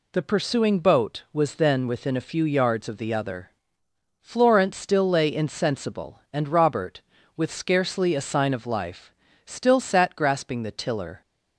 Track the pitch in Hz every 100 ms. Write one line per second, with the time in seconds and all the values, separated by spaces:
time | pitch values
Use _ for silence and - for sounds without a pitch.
0 | _ 185 - 202 - 240 220 196 175 147
1 | 107 - _ 151 147 - 156 135 127 120
2 | 143 127 - 160 156 143 123 113 - 101
3 | 113 110 104 92 90 _ _ _ _ _
4 | _ _ _ 233 240 214 190 - - 196
5 | 190 170 156 143 156 - 160 135 123 95
6 | 71 - _ 143 147 165 160 113 90 -
7 | _ _ _ - 160 - - 185 180 -
8 | 180 143 - 147 139 127 120 110 87 90
9 | - _ _ _ - - 254 254 - 190
10 | 180 - 147 139 - 120 110 - - 110
11 | 85 90 _ _ _